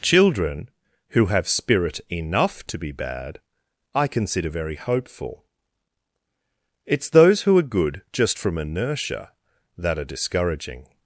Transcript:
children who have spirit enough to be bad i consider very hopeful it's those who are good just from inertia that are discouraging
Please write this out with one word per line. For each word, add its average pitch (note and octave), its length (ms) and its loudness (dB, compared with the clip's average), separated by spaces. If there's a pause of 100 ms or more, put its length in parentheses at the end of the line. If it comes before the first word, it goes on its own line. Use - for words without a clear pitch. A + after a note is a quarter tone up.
children G#2+ 680 2 (420)
who A2+ 160 4
have F#2 200 0
spirit F2 520 0 (100)
enough F2 580 -2
to - 100 -10
be D#2 140 -8
bad B1+ 460 -8 (560)
i C#3+ 140 0
consider F#2+ 420 -2
very D#2 260 -6
hopeful B2 680 -6 (1400)
it's - 240 -4
those F3 320 8
who F#3+ 160 4
are F3 60 4
good F#2+ 380 -2 (100)
just - 280 0
from E2+ 180 -2
inertia D#2+ 720 -6 (480)
that E2+ 220 -2
are C#2+ 60 -4
discouraging C#2+ 800 -4 (180)